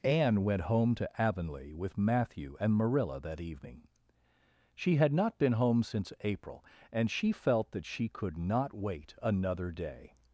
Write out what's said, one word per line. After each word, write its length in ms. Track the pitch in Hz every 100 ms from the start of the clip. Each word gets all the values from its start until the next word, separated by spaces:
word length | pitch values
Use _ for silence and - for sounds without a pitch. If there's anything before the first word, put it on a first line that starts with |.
Anne 400 | - 156 139 104
went 200 | 101 98
home 320 | 82 113 117
to 260 | 113 104 -
Avonlea 540 | 110 92 82 69 69
with 200 | 80 95
Matthew 600 | - 104 123 117 - 71 71
and 140 | 107
Marilla 460 | 107 113 139 98 67
that 200 | 80 85
evening. 480 | 85 73 - - - _ _ _ _ _ _ _ _
She 220 | - 180
had 180 | 151 151
not 240 | 151 220 -
been 160 | 135
home 300 | 113 123 117
since 280 | 110 107 95 -
April 420 | 104 98 - - - - -
and 200 | 113 113
she 220 | - 214
felt 400 | 214 - 117 107
that 120 | 95
she 240 | - - 113
could 300 | - 98 80
not 340 | 87 117 139
wait 420 | 107 101 82 - -
another 500 | 117 98 92 90 90
day. 440 | 82 80 64 76 _ _